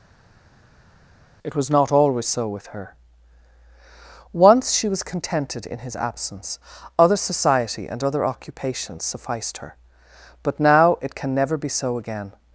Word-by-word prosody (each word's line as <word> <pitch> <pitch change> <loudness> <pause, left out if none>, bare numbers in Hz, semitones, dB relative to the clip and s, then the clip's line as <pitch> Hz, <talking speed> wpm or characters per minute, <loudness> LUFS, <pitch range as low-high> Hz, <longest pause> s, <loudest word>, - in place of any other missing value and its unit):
It - - -9
was 140 -1 -1
not 145 -2 +3
always 140 -5 +3
so 120 -2 0
with 100 -1 -9
her. 100 -7 -14 1.4
Once 205 +9 +7
she 220 - +2
was 195 -2 -2
contented 150 - -5
in 120 - -10
His 125 -1 -10
absence 100 -4 -6 0.4
other 170 +5 +7
society 140 - 0
and 120 - -9
other 140 +1 -1
occupations 125 -7 -6
sufficed - - -5
her; - - -16 0.7
but - - -3
now 150 +3 +6
it 135 - -8
can 135 -1 -5
never 135 +4 0
be 145 0 -6
so 125 -2 -2
again. 105 -3 -9
135 Hz, 140 wpm, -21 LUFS, 120-150 Hz, 1.4 s, Once